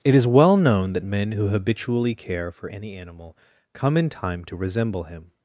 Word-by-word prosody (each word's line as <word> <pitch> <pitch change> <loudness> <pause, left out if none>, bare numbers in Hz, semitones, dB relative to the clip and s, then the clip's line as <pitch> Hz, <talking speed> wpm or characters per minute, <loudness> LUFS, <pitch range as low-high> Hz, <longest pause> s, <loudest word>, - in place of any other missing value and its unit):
It 135 -1 +5
is 135 -3 +6
well 150 +11 +7
known 100 - +2
that - - -4
men 100 +2 -3
who 105 -1 -2
habitually 115 +3 -2
care 85 -5 -7
for - - -13
any 105 -1 -13
animal 85 -2 -18 0.4
come 140 +4 -1
in 165 -1 +2
time 90 -8 -7
to 90 - -13
resemble 95 0 -4
him. 85 +1 -18
100 Hz, 200 wpm, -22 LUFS, 90-120 Hz, 0.4 s, well